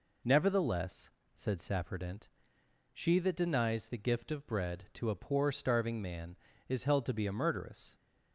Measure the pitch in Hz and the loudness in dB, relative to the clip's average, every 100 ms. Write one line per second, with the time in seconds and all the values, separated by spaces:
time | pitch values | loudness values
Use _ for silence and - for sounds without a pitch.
0 | _ _ 117 143 185 190 147 87 92 - | _ _ 2 4 4 2 2 0 -2 -6
1 | - _ _ - - 95 - 95 90 92 | -16 _ _ -6 -2 -2 0 -2 -2 -6
2 | 87 98 - _ _ _ _ _ _ - | -6 -8 -14 _ _ _ _ _ _ -4
3 | - 180 175 170 175 139 113 113 - 117 | 2 2 2 0 0 2 2 0 -4 -4
4 | - 117 - 147 - 107 90 87 - - | 0 0 -2 -8 -2 0 0 -4 -8 -4
5 | 117 101 - 139 143 - - 120 113 117 | -2 -2 0 2 2 0 2 2 2 -2
6 | 95 85 85 87 - _ - 131 143 143 | -4 -4 -8 -12 -20 _ -4 -2 2 2
7 | 131 110 101 101 165 113 82 - - - | 2 0 0 0 0 -2 -6 -12 -16 -18
8 | _ _ _ | _ _ _